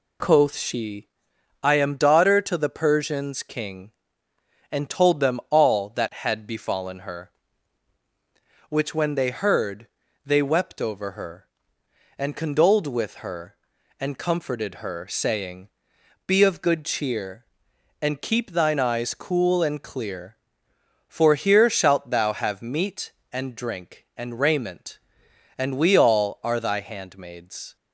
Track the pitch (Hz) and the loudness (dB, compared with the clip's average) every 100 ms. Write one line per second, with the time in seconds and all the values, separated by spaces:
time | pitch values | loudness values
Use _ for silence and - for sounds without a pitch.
0 | _ _ - 156 143 - - 123 110 104 | _ _ 4 6 6 0 -6 -6 -6 -8
1 | - _ _ _ _ _ 143 147 143 139 | -14 _ _ _ _ _ 0 2 2 2
2 | 147 156 185 202 202 170 147 - 156 151 | 4 6 6 2 0 -2 -2 0 2 2
3 | 147 143 143 135 - 127 104 95 101 _ | 0 -6 -6 -10 -10 -8 -8 -10 -16 _
4 | _ _ _ _ _ _ _ 143 143 - | _ _ _ _ _ _ _ -6 -6 2
5 | 180 156 135 123 - 156 143 107 101 117 | 4 4 0 -2 0 4 4 2 -2 -4
6 | 113 - 123 110 107 110 - 95 92 92 | -4 -2 -4 -4 -6 -8 -4 -4 -4 -10
7 | 95 87 92 _ _ _ _ _ _ _ | -12 -12 -14 _ _ _ _ _ _ _
8 | _ _ _ _ _ _ _ 151 151 156 | _ _ _ _ _ _ _ -2 0 -2
9 | 151 139 127 123 208 160 104 101 113 _ | -2 0 -2 0 0 2 0 -8 -18 _
10 | _ _ 135 147 139 160 180 - 117 101 | _ _ 0 0 2 0 -2 -6 -6 -4
11 | 101 95 87 87 _ _ _ _ _ _ | -8 -8 -12 -12 _ _ _ _ _ _
12 | _ - 139 - 160 143 175 214 156 120 | _ -6 -6 -4 -2 4 4 4 0 -4
13 | 107 - 107 87 90 _ _ _ _ _ | -4 -6 -10 -10 -12 _ _ _ _ _
14 | 139 139 - 170 - 120 104 - 101 85 | -8 -6 -4 -4 -4 -6 -6 -6 -8 -8
15 | 92 - 127 110 92 90 95 _ _ _ | -8 -4 -2 -2 -6 -10 -18 _ _ _
16 | _ _ - 190 196 170 175 165 147 - | _ _ -2 4 4 4 -2 -2 -4 -6
17 | 139 113 95 101 _ _ _ _ _ _ | -4 -4 -6 -12 _ _ _ _ _ _
18 | 151 147 - 226 233 170 156 151 123 117 | -4 -4 -2 -2 0 0 2 2 0 0
19 | 120 - - 175 180 180 156 147 - 131 | -4 -8 -2 0 2 2 0 -2 -8 -8
20 | 107 92 90 _ _ _ _ _ _ _ | -6 -8 -12 _ _ _ _ _ _ _
21 | _ - 160 147 196 202 233 - 151 143 | _ 4 4 4 6 6 6 4 2 2
22 | 123 120 107 104 110 98 117 147 196 - | 0 0 0 0 -4 -4 -6 -4 -4 -6
23 | - _ _ 127 131 117 123 95 87 - | -16 _ _ -8 -8 -6 -6 -6 -12 -20
24 | _ - 120 117 147 151 107 87 - - | _ -12 -10 0 2 2 -4 -12 -18 -20
25 | _ _ _ _ _ - 135 135 170 190 | _ _ _ _ _ -6 -4 2 4 6
26 | 127 107 104 - 117 120 107 104 101 104 | 6 6 2 -4 -4 -2 -2 -4 -6 -12
27 | 95 98 87 87 87 - - _ _ | -12 -14 -14 -14 -16 -16 -16 _ _